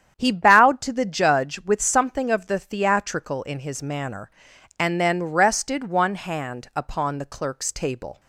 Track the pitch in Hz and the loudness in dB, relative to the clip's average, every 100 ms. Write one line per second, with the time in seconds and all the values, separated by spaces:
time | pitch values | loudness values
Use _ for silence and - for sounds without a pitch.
0 | _ - 254 190 202 202 254 269 - 240 | _ -4 -2 4 8 8 8 4 -6 -4
1 | 214 160 170 139 135 185 180 208 - 262 | -4 2 2 4 0 -8 -4 -2 2 0
2 | 254 269 254 220 185 190 _ 202 196 202 | 0 -4 -2 -2 -2 -6 _ -2 2 0
3 | - 170 - 135 - 143 143 135 139 143 | -2 -10 -6 -8 -6 -8 -8 -10 -8 -6
4 | 139 98 107 _ - - _ - 170 175 | -8 -10 -16 _ -20 -20 _ -4 -2 0
5 | 175 175 170 160 202 220 - 269 233 180 | 0 0 0 4 4 4 -4 -6 -2 0
6 | 185 202 180 156 131 123 - 151 - - | 0 -2 -8 -8 -8 -10 -8 -8 -6 -4
7 | 147 143 139 - 147 131 - - 151 123 | -4 -4 -10 -8 -8 -6 -10 -6 -6 -6
8 | 71 62 | -12 -16